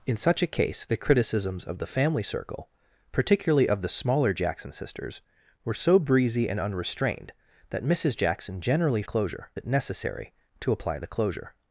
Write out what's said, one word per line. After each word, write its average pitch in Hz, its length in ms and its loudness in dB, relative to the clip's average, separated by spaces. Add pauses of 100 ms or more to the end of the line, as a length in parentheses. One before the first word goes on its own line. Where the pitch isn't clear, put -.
In 113 100 0
such - 240 2
a 175 60 2
case - 360 -2
the 110 140 0
criticisms 101 680 2
of 90 120 -6
the - 80 -4
family 139 380 0
circle, - 460 -8 (420)
particularly 147 580 4
of 101 140 2
the 90 60 -2
smaller 127 440 2
Jackson 85 380 -2
sisters, - 500 -10 (420)
were 113 120 -2
so 185 240 6
breezy 127 500 2
and 101 100 -2
unrestrained 95 760 -4 (360)
that - 140 -4
Missus 147 320 0
Jackson 92 460 -2
generally 131 420 2
closure - 540 -2
it - 80 -10
necessary - 680 -4 (260)
to 127 140 0
apply 78 260 -2
the 80 80 -8
closure. - 460 -2 (180)